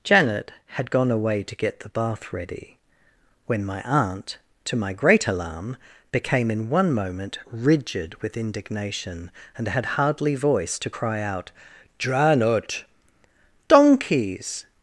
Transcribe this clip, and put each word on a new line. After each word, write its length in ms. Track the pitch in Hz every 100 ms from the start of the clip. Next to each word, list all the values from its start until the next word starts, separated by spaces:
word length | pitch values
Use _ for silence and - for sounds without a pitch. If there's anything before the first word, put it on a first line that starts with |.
Janet 480 | - 202 135 104 - -
had 260 | _ - 123
gone 200 | 131 127
away 320 | 113 110 104
to 120 | 98
get 260 | - 107 -
the 80 | -
bath 440 | 113 113 110 -
ready, 440 | 98 87 - - _ _ _ _ _ _ _
when 180 | - 110
my 200 | 98 98
aunt, 560 | 117 143 101 95 - - _ _
to 100 | -
my 180 | 120 98
great 340 | 95 147 214 -
alarm, 500 | 92 85 80 104 131 - - _
became 380 | 123 - 131 113
in 200 | 110 113
one 220 | 160 190
moment 460 | 117 95 92 98 - -
rigid 720 | 113 127 156 - 98 80 -
with 140 | 110 117
indignation, 920 | 110 104 - 107 101 - - 85 87 - - -
and 100 | 110
had 300 | 113 - -
hardly 360 | 143 147 147 135
voice 420 | 143 117 82 -
to 140 | 120
cry 320 | - 113 107
out, 320 | 104 92 - - - - _ _
'Janet! 840 | 131 131 151 143 113 110 - - - _ _ _ _ _ _ _ _
Donkeys! 960 | 285 294 269 - 147 101 92 - - - _